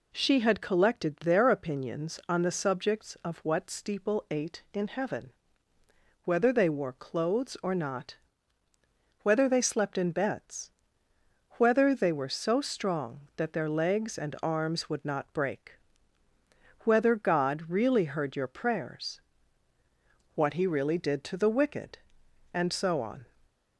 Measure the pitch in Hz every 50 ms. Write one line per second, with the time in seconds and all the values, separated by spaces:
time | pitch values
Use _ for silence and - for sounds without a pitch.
0 | _ _ _ - - - 277 262 214 233 214 - - - 196 175 185 226 240 _
1 | - 156 143 _ - 170 170 190 240 262 214 - - 170 147 139 131 120 107 139
2 | 151 165 - - - - 175 175 175 180 170 - - 202 190 185 - 208 214 214
3 | - - - - - 170 165 - _ 160 156 180 - - - - - - 202 190
4 | _ 214 208 214 - _ 151 151 147 170 - - _ _ - 202 208 202 - 262
5 | 269 233 143 117 113 131 _ _ _ _ _ _ _ _ _ _ _ _ _ _
6 | _ _ _ _ _ - 175 170 196 254 254 240 196 165 151 143 143 131 131 _
7 | - - - 170 165 170 196 240 269 - - - - 180 190 180 160 139 131 123
8 | - - - _ _ _ _ _ _ _ _ _ _ _ _ _ _ _ _ _
9 | _ _ _ _ _ 208 208 226 269 262 254 254 240 - - 226 202 196 - 190
10 | 180 175 165 175 190 214 135 - _ _ - - - - _ _ _ _ _ _
11 | _ _ _ _ _ _ _ _ _ _ - - 233 233 240 269 277 277 269 226
12 | 202 175 160 143 131 139 - - - 220 226 277 277 - - - - 196 175 156
13 | 131 117 123 143 143 _ _ - 160 160 - 165 156 156 151 156 160 175 196 214
14 | 220 220 - - 151 151 - - - 160 160 156 160 160 165 165 - - 156 147
15 | - 147 143 139 - _ _ 156 139 131 98 _ _ - - _ _ _ _ _
16 | _ _ _ _ _ _ _ _ _ _ _ _ _ - _ _ - 226 220 220
17 | 208 233 233 208 - 196 165 147 135 131 147 156 165 160 175 196 233 262 254 226
18 | 175 143 135 156 143 139 - 143 131 - _ - - 240 233 180 127 123 135 -
19 | - - - - _ _ _ _ _ _ _ _ _ _ _ _ _ _ _ _
20 | _ _ _ _ _ _ _ - 156 143 143 160 185 190 160 139 135 147 165 180
21 | - 147 143 147 - - - 180 208 220 220 254 294 285 - 117 101 - - -
22 | _ _ _ - _ _ _ _ - _ - 175 180 180 - - - 185 170 143
23 | 113 104 - 135 120 _ _ _ _ _ _ _ _ _ _